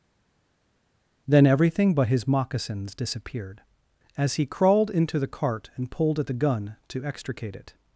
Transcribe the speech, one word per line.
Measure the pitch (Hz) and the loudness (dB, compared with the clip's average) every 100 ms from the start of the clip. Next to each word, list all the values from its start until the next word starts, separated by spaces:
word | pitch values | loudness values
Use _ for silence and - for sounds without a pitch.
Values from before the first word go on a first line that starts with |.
| _ _ _ _ _ _ _ _ _ _ _ _ - | _ _ _ _ _ _ _ _ _ _ _ _ 4
Then | 143 139 | 6 8
everything | 135 165 - 202 147 | 6 2 4 2 2
but | 113 | 2
his | 127 127 | 0 2
moccasins | 135 127 - - 101 98 | 0 -2 -6 -6 -8 -8
disappeared | - 120 - - 120 95 98 _ _ _ _ _ - | -8 -8 -8 -10 -12 -12 -16 _ _ _ _ _ -4
as | 143 | -2
he | - 143 | -2 -6
crawled | - 190 208 214 | 2 4 4 2
into | 175 160 151 | 0 0 -2
the | 135 | -4
cart | - 139 110 - - | -4 -4 -4 -10 -10
and | 127 | -8
pulled | - 156 151 | -2 -2 -2
at | 139 | -4
the | |
gun | 123 147 117 104 110 _ | -2 0 -2 -6 -12 _
to | 131 143 | -10 -10
extricate | - - - 110 104 | -10 -10 -10 -10 -12
it. | - _ _ | -20 _ _